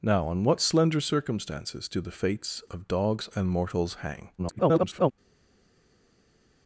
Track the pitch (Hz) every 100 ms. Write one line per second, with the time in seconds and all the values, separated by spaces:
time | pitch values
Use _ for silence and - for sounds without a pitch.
0 | 110 101 78 90 113 - - 165 160 156
1 | - 151 - 110 - 76 - - - 95
2 | 87 - 95 107 - - - 87 95 90
3 | 104 107 - - 92 87 90 90 87 -
4 | 78 - - - 87 - 180 165 185 -
5 | 156 _ _ _ _ _ _ _ _ _
6 | _ _ _ _ _ _